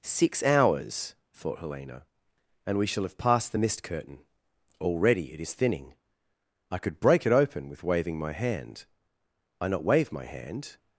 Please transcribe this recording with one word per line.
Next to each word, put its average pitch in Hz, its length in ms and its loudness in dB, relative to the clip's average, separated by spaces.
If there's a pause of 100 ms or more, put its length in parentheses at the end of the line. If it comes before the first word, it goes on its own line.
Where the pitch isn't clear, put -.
"Six - 420 0
hours," 107 720 4 (180)
thought - 260 -6
Helena, 69 460 -10 (600)
"and 101 120 0
we 101 80 4
shall 101 180 -4
have 92 140 -6
passed 120 340 2
the 110 80 -2
mist 107 260 -2
curtain. 76 400 -10 (560)
Already 87 540 2
it 76 60 -14
is 82 140 -10
thinning. 76 400 -2 (800)
I 92 60 -4
could 85 220 -6
break 156 260 4
it 113 60 4
open 120 360 2
with 73 160 -14
waving 85 340 0
my 78 140 -4
hand. 78 540 -6 (760)
I 90 80 -2
not 92 160 -2
wave 131 280 2
my 67 140 -8
hand." 69 520 -12 (200)